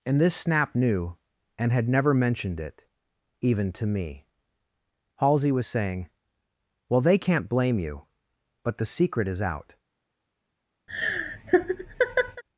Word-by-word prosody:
And 135 Hz, +3 st, +2 dB
this 170 Hz, +2 st, +5 dB
Snap 155 Hz, -7 st, +1 dB
knew, 95 Hz, -9 st, 0 dB, 0.4 s
and 120 Hz, +1 st, 0 dB
had 120 Hz, -2 st, +1 dB
never 135 Hz, +3 st, +4 dB
mentioned 120 Hz, -9 st, 0 dB
it, 75 Hz, -2 st, -12 dB, 0.6 s
even 105 Hz, -6 st, +1 dB
to 110 Hz, -, -4 dB
me. 90 Hz, -10 st, -5 dB, 0.9 s
Halsey 145 Hz, +1 st, +3 dB
was 125 Hz, -4 st, +1 dB
saying, 95 Hz, -7 st, -3 dB, 0.8 s
"Well, 125 Hz, +1 st, +4 dB
they 175 Hz, +8 st, +6 dB
can't 175 Hz, -5 st, 0 dB
blame 125 Hz, -2 st, +1 dB
you, 75 Hz, -4 st, -8 dB, 0.6 s
but -, -, -4 dB
the 110 Hz, -, -2 dB
secret 120 Hz, -, +1 dB
is 95 Hz, +1 st, -4 dB
out." -, -, -5 dB
120 Hz, 120 wpm, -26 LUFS, 95-135 Hz, 0.9 s, they